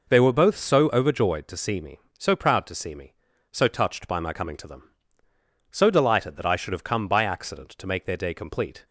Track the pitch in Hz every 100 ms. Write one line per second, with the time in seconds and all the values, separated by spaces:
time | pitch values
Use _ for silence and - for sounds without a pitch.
0 | _ 123 127 127 190 - - 139 151 120
1 | 135 135 101 78 - - - 98 76 65
2 | _ _ - 190 156 117 - - 87 73
3 | 69 _ _ _ _ - 123 - 101 -
4 | - 87 82 78 85 73 76 67 _ _
5 | _ _ _ _ _ _ _ - 208 175
6 | 127 107 92 73 87 90 - 90 - 113
7 | 101 101 107 90 - 71 67 - 95 92
8 | - 90 90 82 - - 92 - _